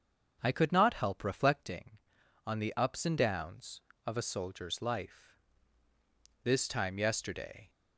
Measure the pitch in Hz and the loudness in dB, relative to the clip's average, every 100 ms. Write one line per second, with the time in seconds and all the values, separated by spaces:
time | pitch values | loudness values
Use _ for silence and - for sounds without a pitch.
0 | _ _ _ _ 120 - 160 180 226 - | _ _ _ _ -2 2 4 6 6 4
1 | 101 98 104 - 139 151 - 87 - 107 | -4 -2 -6 2 2 2 -6 -10 -12 -20
2 | _ _ _ _ - 110 107 - 127 - | _ _ _ _ -6 -2 -2 0 0 0
3 | 170 156 117 92 80 104 - - _ _ | -2 2 2 2 -6 -10 -16 -18 _ _
4 | - 113 - 104 92 - 90 - 117 117 | -4 -4 -4 -4 -4 -6 -8 -4 -2 -2
5 | 90 - - _ _ _ _ _ _ _ | -6 -14 -20 _ _ _ _ _ _ _
6 | _ _ - _ 120 131 - 123 95 95 | _ _ -20 _ 0 2 2 -2 -2 0
7 | 107 - - 78 - - - _ _ | 0 0 -6 -8 -10 -14 -20 _ _